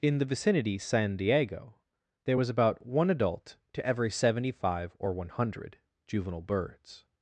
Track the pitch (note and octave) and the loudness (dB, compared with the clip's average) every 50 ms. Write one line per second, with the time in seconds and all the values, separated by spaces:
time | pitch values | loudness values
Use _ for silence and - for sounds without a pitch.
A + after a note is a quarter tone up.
0 | - D3 D3 C#3 C#3+ C3+ C#3 - - G#3+ G3+ D#3+ A2 G#2+ G2 G2 - - - A2+ | 2 2 2 0 0 -2 -2 0 2 2 2 4 2 0 -2 -2 -2 0 2 2
1 | G#2+ G2+ G2 F#2 F#2+ G2+ C3 D3+ D3 G2+ F2 - - B2 - _ _ _ _ _ | 2 2 0 0 2 2 4 2 2 0 -6 -12 -12 -16 -20 _ _ _ _ _
2 | _ _ _ _ _ - C3 B2+ B2+ A#2 A#2 A#2+ A#2 A2 G2+ - - A#2+ B2+ D3 | _ _ _ _ _ 0 0 2 0 0 2 4 4 4 4 0 -8 -2 0 2
3 | E3+ F#3 F#3 C3 A2 F2+ E2+ - _ - - _ _ _ - - - B2+ B2+ A#2+ | 2 2 2 2 2 0 0 -4 _ -20 -20 _ _ _ -10 -6 -2 -2 0 0
4 | A#2 A2 - - - A#2 A2+ A#2+ B2 C3 B2 _ - F#2 F2 F2 F2 F2 _ _ | -2 -2 0 2 2 2 2 2 -2 -4 -4 _ -2 -2 -2 -2 -6 -8 _ _
5 | - G2 F#2 F2+ F2+ F2 - - A#2+ A2 G2 - - - - _ _ _ _ _ | -4 -2 -2 -4 -6 -6 -2 -2 -2 -2 -2 -8 -12 -14 -16 _ _ _ _ _
6 | _ - - G#2 F2 F#2+ F2 E2 E2+ F#2 G2+ F#2+ E2+ - - _ _ - - - | _ -4 -4 -4 -2 -4 -8 -8 -4 -2 -2 -2 -2 -4 -10 _ _ -20 -20 -20
7 | _ _ _ _ | _ _ _ _